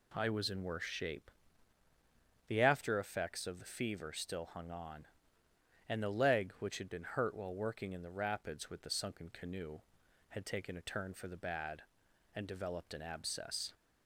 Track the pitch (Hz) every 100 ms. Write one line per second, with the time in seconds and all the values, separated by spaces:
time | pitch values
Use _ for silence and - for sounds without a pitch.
0 | _ - 113 107 101 95 92 82 - -
1 | 82 73 - - - - - _ _ _
2 | _ - _ - - 110 127 143 - 104
3 | 101 95 87 - - 90 82 - 120 98
4 | 80 - - 90 85 87 85 85 80 78
5 | - - _ _ _ _ _ - - 110
6 | 104 104 139 117 92 - 101 - 98 87
7 | 85 - 113 104 95 92 107 - 98 92
8 | 87 92 104 104 - 76 - 85 - -
9 | 101 - 85 - 90 92 80 78 - -
10 | _ _ _ 110 - 104 - 90 - 104
11 | 95 90 95 90 92 82 78 78 - _
12 | _ _ _ 110 98 95 92 87 - -
13 | 80 78 - - - - - - _ _